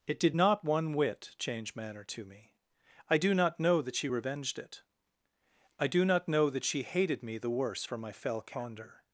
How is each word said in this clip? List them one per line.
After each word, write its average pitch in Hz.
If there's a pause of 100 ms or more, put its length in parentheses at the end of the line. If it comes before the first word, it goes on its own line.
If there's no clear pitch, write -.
It -
did 160
not 190
one 156
whit 143
change 113
manner 107
to 110
me. 98 (560)
I 175
do 190
not 180
know 165
that 123
she 143
revenged 131
it. - (1000)
I 143
do 175
not 180
know 151
that 127
she 135
hated -
me 113
the 120
worse 120
for -
my 113
fell 113
candour. 110 (100)